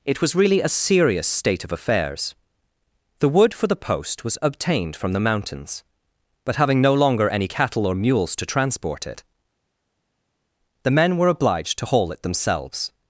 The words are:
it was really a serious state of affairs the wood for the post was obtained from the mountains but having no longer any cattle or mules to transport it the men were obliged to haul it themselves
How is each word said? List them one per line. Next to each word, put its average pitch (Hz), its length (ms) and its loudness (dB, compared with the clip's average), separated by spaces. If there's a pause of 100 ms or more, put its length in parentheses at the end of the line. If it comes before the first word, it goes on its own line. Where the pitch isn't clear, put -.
it 139 160 -2
was 165 160 0
really 190 260 4
a 156 80 0
serious 139 580 2
state - 360 0
of 80 80 -10
affairs 82 640 -2 (840)
the 147 100 2
wood 202 240 4
for - 140 -4
the 190 80 0
post - 480 -6
was - 180 -4
obtained 131 540 -2
from 92 180 -4
the 98 60 0
mountains 101 640 -4 (600)
but 127 120 -4
having 135 260 4
no 135 140 6
longer 127 340 4
any 98 180 0
cattle 117 400 -2
or 92 100 0
mules 101 420 0
to - 80 -8
transport 127 600 -4
it - 200 -14 (1600)
the 127 80 0
men 170 260 2
were 175 120 2
obliged 107 500 0
to 120 80 -6
haul 101 280 0
it - 120 -12
themselves 87 680 -4 (200)